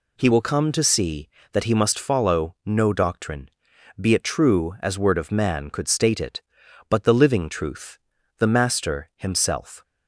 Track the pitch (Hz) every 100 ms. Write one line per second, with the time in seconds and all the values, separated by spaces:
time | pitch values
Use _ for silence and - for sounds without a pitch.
0 | _ _ 127 117 - 143 156 160 147 -
1 | 87 76 76 _ _ 104 113 110 107 -
2 | - 139 101 85 80 _ - 107 107 101
3 | 87 - - 73 67 _ _ _ - -
4 | 107 110 - - 151 95 82 95 98 95
5 | 98 85 78 107 101 76 73 - 82 -
6 | 113 110 67 - _ _ _ - _ 110
7 | - 117 143 113 78 - 78 - - -
8 | _ _ _ _ 110 120 123 - - 71
9 | - _ 98 92 - 71 - - _ _